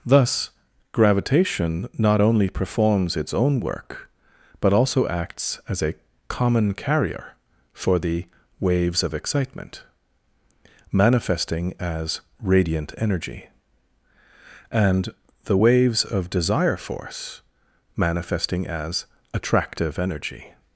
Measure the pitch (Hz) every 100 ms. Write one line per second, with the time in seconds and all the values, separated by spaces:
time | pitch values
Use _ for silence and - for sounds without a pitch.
0 | 120 139 123 - - _ _ _ _ -
1 | 107 98 - 147 190 - 85 82 107 -
2 | 107 107 107 113 98 - 95 - 107 101
3 | 90 82 73 78 135 135 78 50 - -
4 | - _ _ _ _ - 98 101 131 139
5 | 101 87 85 - - - - 98 78 -
6 | _ _ _ - 123 120 104 95 - 151
7 | 92 - - _ _ _ _ - - 90
8 | 82 85 - _ _ _ 92 90 87 85
9 | 85 78 - 147 131 - 50 - - _
10 | _ _ _ _ _ _ _ _ _ 95
11 | 107 123 - 85 - 82 87 - 87 80
12 | 80 - _ _ 98 95 82 80 76 -
13 | 110 90 - 60 - _ _ _ _ _
14 | _ _ _ _ - - _ 113 101 92
15 | - - _ _ - 98 113 123 127 113
16 | - 104 90 92 85 117 175 92 - -
17 | - - - - _ _ _ _ _ -
18 | 87 85 87 87 - 90 92 80 78 87
19 | - _ _ - - 101 - - 80 76
20 | 92 76 - 57 - _ _